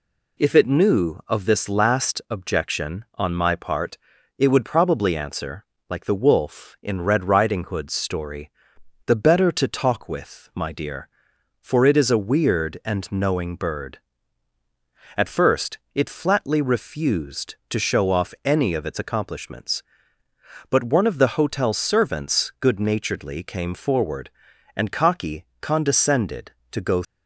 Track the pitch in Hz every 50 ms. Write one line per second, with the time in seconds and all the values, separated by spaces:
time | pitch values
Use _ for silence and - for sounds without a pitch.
0 | _ _ _ _ _ _ _ _ - 143 - 160 - 117 139 147 190 214 160 101
1 | 87 82 76 - - - 113 104 92 101 107 - - - 101 104 104 113 123 135
2 | - - - - - _ 117 95 87 - 101 85 80 - - - 78 76 82 101
3 | 117 _ _ - 98 90 87 87 85 87 87 85 - - 80 76 85 85 - _
4 | _ _ _ _ _ _ _ - 135 139 131 135 110 - - 160 185 175 160 113
5 | 104 95 82 78 73 69 - - 76 67 73 101 _ _ _ _ _ _ 90 85
6 | - - 104 95 113 143 127 87 76 73 - - - - - _ - - 98 92
7 | 85 95 107 104 92 92 98 98 110 110 107 90 82 - 95 82 73 73 - -
8 | - - 95 80 76 73 73 73 73 _ _ _ _ _ _ - - - _ _
9 | _ - 120 107 - 151 170 175 190 175 160 - 139 117 - - - 127 117 -
10 | - - 80 69 65 - - - - _ _ 90 82 80 78 - 78 73 69 67
11 | - _ _ _ _ _ _ _ _ _ _ _ _ - - 123 127 139 143 147
12 | 135 120 123 110 98 101 123 165 160 123 92 82 80 80 - - _ 110 107 98
13 | - - 101 98 101 98 92 90 87 87 85 82 - 85 78 73 69 67 67 -
14 | _ _ _ _ _ _ _ _ _ _ _ _ _ _ _ _ _ _ _ _
15 | - - - - 104 - - - 180 135 80 76 - - - _ _ _ _ 143
16 | 135 - - - - 175 196 - _ - 151 151 143 127 123 110 - - - 147
17 | 160 143 104 85 73 69 64 - - - - _ _ _ - 113 - - - 113
18 | 98 95 95 90 90 - - _ _ 139 147 156 135 95 82 80 73 78 - -
19 | - - - 110 101 - 82 73 - - - - - - - - _ _ _ _
20 | _ _ _ _ _ _ _ _ _ - - - - _ - 131 120 117 135 175
21 | 208 226 175 131 139 - - - 151 143 - 139 135 113 104 - - - 208 220
22 | 214 - 87 76 69 71 - - - - _ _ - 131 104 92 104 107 107 110
23 | - - 101 87 - 71 71 82 90 - - 92 87 87 90 - - - 135 131
24 | 107 80 71 67 65 - _ _ _ - _ _ _ _ _ - 110 104 - -
25 | 160 170 180 _ - 80 76 78 _ _ _ _ - - 151 156 151 139 135 -
26 | - - 143 127 107 85 - 62 - - _ _ _ _ - 113 90 - 95 90
27 | 90 _ _ _ _